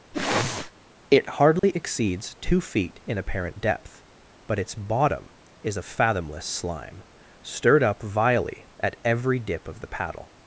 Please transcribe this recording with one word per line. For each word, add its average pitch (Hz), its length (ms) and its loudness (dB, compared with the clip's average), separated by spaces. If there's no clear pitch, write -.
It - 200 6
hardly 160 400 4
exceeds 101 720 -2
two 180 180 4
feet 101 460 -2
in 107 120 -4
apparent 90 440 -4
depth, - 420 -2
but 101 140 0
its - 160 -6
bottom 110 580 -2
is 101 160 -4
a 87 40 -6
fathomless 87 640 -2
slime, 80 600 -8
stirred 143 400 4
up 107 200 0
vilely 107 640 0
at - 220 -4
every 123 340 2
dip 95 300 -6
of 78 100 -14
the - 80 -12
paddle. - 460 -8